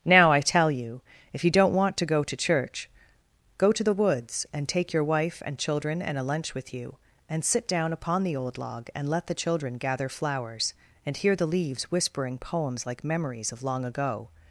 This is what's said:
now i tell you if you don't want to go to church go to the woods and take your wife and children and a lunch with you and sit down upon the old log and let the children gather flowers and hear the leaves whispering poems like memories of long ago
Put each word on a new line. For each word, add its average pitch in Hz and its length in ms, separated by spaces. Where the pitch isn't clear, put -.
now 175 260
i 143 100
tell 160 300
you 123 300
if - 120
you 170 80
don't 190 240
want 190 220
to 170 100
go 151 160
to - 120
church - 540
go 196 120
to 214 120
the 208 100
woods 170 580
and 147 160
take 180 260
your 160 100
wife 156 420
and 139 140
children 151 420
and 147 160
a 131 60
lunch 147 320
with - 180
you 127 220
and 156 160
sit - 220
down 165 260
upon 170 300
the 175 120
old 127 220
log 120 380
and 143 120
let 160 200
the 170 80
children 147 420
gather 131 320
flowers 127 640
and 139 120
hear 202 180
the 180 100
leaves 156 400
whispering 131 540
poems 139 480
like 123 160
memories 143 480
of 120 120
long 131 220
ago 120 460